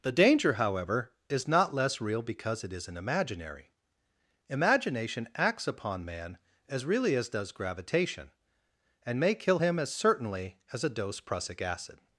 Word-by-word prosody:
The 130 - 0
danger, 265 - +7
however, 100 +6 -1 0.2
is 135 -1 -1
not 170 +2 +5
less 135 -1 0
real 110 +1 -1
because 115 -1 -5
it 95 -1 -9
isn't 90 -1 -9
imaginary; 85 - -4 0.8
imagination 130 - +2
acts - - +1
upon 95 -4 -4
man 85 +1 -10 0.3
as 135 -1 -5
really 215 - +3
as 120 -2 -1
does 100 -4 -5
gravitation, 95 - -2 0.7
and 120 +1 -3
may 185 +8 +4
kill 185 -3 +3
him 170 0 +2
as 140 -4 -2
certainly 100 - +1
as - - -5
a - - +2
dose - - -5
prussic - - -6
acid. - - -6
120 Hz, 155 wpm, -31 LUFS, -, 0.8 s, danger